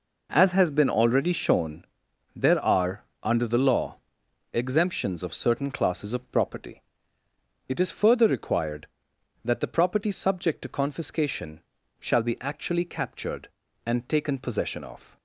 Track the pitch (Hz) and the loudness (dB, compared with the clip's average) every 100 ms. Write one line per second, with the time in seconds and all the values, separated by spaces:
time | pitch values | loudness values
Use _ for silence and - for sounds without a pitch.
0 | _ _ _ - 180 180 170 143 135 92 | _ _ _ 2 4 4 2 2 2 4
1 | 117 127 160 175 - 104 80 80 - _ | 2 2 0 -2 0 0 0 -8 -16 _
2 | _ _ _ 104 135 170 107 95 90 98 | _ _ _ -2 0 2 2 2 2 -4
3 | _ _ 107 117 117 120 135 104 73 - | _ _ -2 0 2 2 2 2 -2 -10
4 | _ _ _ _ _ 117 127 135 180 - | _ _ _ _ _ -4 0 0 0 -2
5 | 104 85 87 - 123 120 139 - 98 87 | -4 -4 -4 -2 0 0 -2 0 -2 -2
6 | 104 123 _ 123 95 - - - _ _ | -4 -6 _ -2 -2 -6 -12 -16 _ _
7 | _ _ _ _ _ _ - 135 180 - | _ _ _ _ _ _ -8 -2 -2 4
8 | 214 233 220 131 - 92 78 76 - _ | 4 6 4 2 0 0 0 -6 -12 _
9 | _ _ _ _ 117 117 131 - 180 202 | _ _ _ _ -4 -2 0 2 2 2
10 | 208 - 190 185 170 - 127 - 139 143 | -2 -2 -2 0 -2 -4 -8 -2 -2 -2
11 | 160 - 147 - 80 78 _ _ _ _ | -6 -2 -2 -4 -8 -10 _ _ _ _
12 | - 127 117 113 135 - - 175 175 - | 0 0 2 -4 -6 -8 -4 -2 -2 -4
13 | 127 - 87 71 - _ _ _ - 120 | -6 -4 -6 -6 -10 _ _ _ -2 -2
14 | - 156 147 139 131 104 85 - 67 - | 0 -2 0 -4 -2 -2 -4 -6 -10 -14
15 | - _ | -20 _